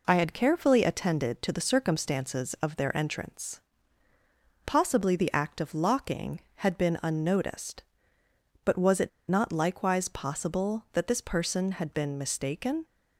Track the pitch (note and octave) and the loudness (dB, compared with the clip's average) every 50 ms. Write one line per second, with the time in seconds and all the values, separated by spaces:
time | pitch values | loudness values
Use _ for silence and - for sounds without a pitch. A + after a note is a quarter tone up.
0 | _ - F3+ F3+ E3+ D#3+ - - A#3+ C4+ E4+ - - D4 C4 A#3+ - - - - | _ 4 4 4 4 0 0 2 2 2 2 4 6 6 6 6 6 4 0 0
1 | - F#3 D#3+ D3+ C#3 A#2 A#2+ _ - - - F3 - - - C4 C4 - D#3+ D#3+ | 0 0 2 2 0 -2 -2 _ -4 -4 -4 -2 0 2 2 2 4 2 0 0
2 | - - D3 C3+ C3+ - - C3 B2+ - - _ - D3+ D3+ - C#3 C3+ - C#3+ | 0 -2 -2 -2 -4 -4 -4 -4 -4 -6 -4 _ -4 -4 -2 -2 -2 0 0 -2
3 | D3+ D3 - - - - _ - - - - - _ _ _ _ _ _ _ _ | -2 -2 -4 -8 -10 -10 _ -12 -12 -12 -12 -14 _ _ _ _ _ _ _ _
4 | _ _ _ _ _ _ _ _ _ _ _ _ _ - - D4 F4+ - - A3+ | _ _ _ _ _ _ _ _ _ _ _ _ _ 0 2 2 2 4 2 2
5 | F#3 F#3+ F3+ E3+ F#3+ - - D3 D3 - _ - D#3+ - - D#3 E3 G3 B3+ C4+ | 4 2 2 2 2 2 2 0 -2 -2 _ -8 -6 -4 -2 0 2 2 2 0
6 | - - - - - C3+ C#3+ F3+ _ _ _ - - G3 E3+ - F3+ E3+ E3+ - | -2 -6 -6 -6 -4 -8 -8 -10 _ _ _ -2 -2 0 2 2 2 2 2 0
7 | - D#3+ D#3+ D#3 D#3 E3+ F#3+ G3 - - - - - - - - _ _ _ _ | -2 -2 -2 0 0 2 2 2 0 -2 -6 -8 -12 -14 -14 -16 _ _ _ _
8 | _ _ _ _ _ _ _ _ _ _ _ _ _ G#3 - F#3 F3+ F#3+ F#3+ - | _ _ _ _ _ _ _ _ _ _ _ _ _ -2 0 4 4 2 4 2
9 | - - _ _ _ - F#3 G3 A3+ - E3 D#3+ D#3 F3+ F#3 - - F#3+ F#3 F#3 | 0 -4 _ _ _ 0 0 0 0 0 0 0 0 0 -2 -2 -2 0 0 0
10 | F3+ - _ - - C#3 D3+ - - E3 E3 F#3 F#3+ G3+ G#3+ A3+ - _ - E3+ | -2 -4 _ -6 -6 -6 -6 -4 -6 -4 -2 -2 -2 -2 -4 -6 -8 _ -4 -2
11 | E3+ - A#3+ - _ - - E3+ E3+ - - F#3 F#3 F#3+ F#3 - E3 D3 _ D#3 | 0 0 -2 -4 _ -2 -2 -2 -2 0 -2 -2 -2 -2 -2 -4 -6 -4 _ -4
12 | D3 C#3+ C#3+ C#3 C#3 - - - - C3+ D3+ - - B3 C#4+ D#4+ D#4+ _ _ _ | -4 -2 -4 -6 -6 -6 -4 -4 -4 -6 -6 -4 -4 -4 -4 -4 -6 _ _ _
13 | _ _ _ | _ _ _